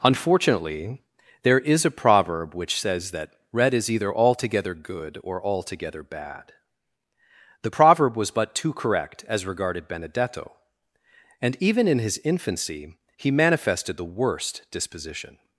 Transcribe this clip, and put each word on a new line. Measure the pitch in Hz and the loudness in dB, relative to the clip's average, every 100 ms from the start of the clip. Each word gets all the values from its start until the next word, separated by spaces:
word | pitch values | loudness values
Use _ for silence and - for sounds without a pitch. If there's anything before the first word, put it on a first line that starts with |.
"Unfortunately, | 127 127 165 180 - 104 80 78 90 131 _ _ _ _ | 4 2 2 2 2 0 -2 -8 -8 -10 _ _ _ _
there | 127 131 | 4 4
is | 151 156 | 4 2
a | 160 | 2
proverb | - 120 104 87 82 80 | 2 6 6 6 -4 -6
which | 87 87 - | -8 -6 -4
says | 104 90 92 | -2 -2 -4
that | 87 76 _ _ | -8 -10 _ _
'red | 117 131 | 2 2
is | 120 107 | 2 0
either | 113 101 | -2 0
altogether | - 120 123 117 104 95 | 4 4 4 0 -2 -2
good | 82 78 92 78 71 | -8 -10 -10 -10 -10
or | 92 92 | -8 -4
altogether | 101 98 - 90 80 78 | -2 -2 -4 -8 -8 -10
bad.' | 76 78 73 69 - _ _ _ _ _ _ _ _ _ - _ | -12 -12 -12 -14 -18 _ _ _ _ _ _ _ _ _ -20 _
The | 113 | -8
proverb | - 156 170 135 | 6 6 8 4
was | 113 101 | 0 -2
but | 113 110 | -2 -2
too | - 160 | -2 -6
correct | - 120 92 73 - - | -4 0 0 -2 -14 -6
as | 107 | -6
regarded | 92 92 92 87 80 | -4 -4 -4 -4 -8
Benedetto, | 85 80 120 123 - - _ _ _ _ _ _ _ _ _ | -12 -6 -2 -4 -4 -16 _ _ _ _ _ _ _ _ _
and | 123 131 | -4 0
even | 185 226 208 | 0 2 2
in | 131 | 2
his | 110 - | 0 -2
infancy | 151 175 - 87 - 76 76 - _ _ | -2 -2 -4 -6 -8 -10 -14 -20 _ _
he | 139 | 0
manifested | 139 165 165 - 90 - 90 | 4 4 4 0 -2 -4 -8
the | |
worst | 87 95 127 78 - - _ | -8 -2 -2 -2 -8 -10 _
disposition. | 87 - 85 78 73 - 67 _ | -10 -10 -10 -12 -12 -14 -20 _